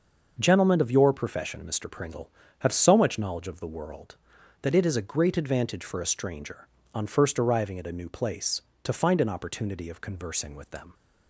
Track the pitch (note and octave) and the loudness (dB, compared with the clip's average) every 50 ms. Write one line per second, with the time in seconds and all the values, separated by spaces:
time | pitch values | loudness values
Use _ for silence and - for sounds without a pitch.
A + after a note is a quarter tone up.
0 | _ _ _ _ _ _ _ - A2 - F#3 G3 F#3+ F#3+ F3+ E3 C#3+ A2+ B2 C3+ | _ _ _ _ _ _ _ 0 4 4 6 6 6 4 4 2 2 4 6 6
1 | C#3 C#3 C3+ - - A2 - - D#2 - - D#2+ D#2+ D#2+ D#2+ - - E2+ - - | 6 6 4 0 -6 -6 -4 -6 -6 -6 -10 -12 -8 -6 -6 -6 -6 -8 -10 -10
2 | F#2 D#2+ D#2 D2+ C#2+ _ _ _ - _ _ _ - B2+ - - - - F#3+ A3+ | -10 -10 -10 -12 -14 _ _ _ -20 _ _ _ 0 2 4 6 8 8 8 8
3 | G3 C3+ - - G#2+ F#2+ F2 E2 D#2+ F#2+ E2 - - E2 D#2+ E2 D2+ D#2 D2 C#2 | 6 2 2 -2 -4 -4 -6 -6 -8 -10 -10 -8 -10 -10 -8 -10 -10 -10 -12 -14
4 | - _ - _ _ _ - - - - _ _ - C#3 C#3 F#3 F3 E3+ C3+ A#2 | -16 _ -20 _ _ _ -20 -20 -20 -20 _ _ -2 2 2 2 2 2 0 0
5 | G2+ - - D3+ E3+ F#3 - F3 D#3 C3 C#3 B2+ A#2+ A2 - F2 - - - F2+ | -2 -2 0 2 2 2 2 -2 -2 0 0 0 0 0 -4 -10 -10 -8 -8 -4
6 | E2+ - - - - G2 D#2+ D2 D2 - - - - _ _ _ _ _ - A2+ | -4 -4 -4 -4 -4 -8 -8 -8 -12 -14 -14 -18 -20 _ _ _ _ _ -6 -6
7 | G#2 G#2 - C#3+ C#3+ C#3 - - A#2+ A#2+ A#2+ A2+ G#2+ G2 F#2+ F#2 E2 E2+ F2 F2 | -6 0 2 2 2 4 2 0 2 2 2 2 0 -2 -6 -8 -8 -8 -8 -8
8 | F2 F2 - - B2 A2 - G2 - - - - _ _ _ _ _ - B2 - | -8 -10 -6 -4 -4 -4 -4 -4 -4 -4 -4 -4 _ _ _ _ _ -6 -2 0
9 | - E3+ F#3 E3+ C3+ A2 F#2+ F2 - E2+ - - A2+ G2+ G2 F2 F2 E2 E2 - | 2 2 2 2 2 0 -2 -6 -8 -10 -6 -6 -4 -6 -4 -6 -10 -10 -12 -10
10 | - - G2 F2 F2+ E2 - - - D2 C#2+ C#2+ C#2 _ - - - F2 - _ | -10 -10 -10 -8 -10 -6 -6 -6 -6 -6 -12 -14 -14 _ -14 -14 -14 -16 -20 _
11 | _ _ _ _ _ | _ _ _ _ _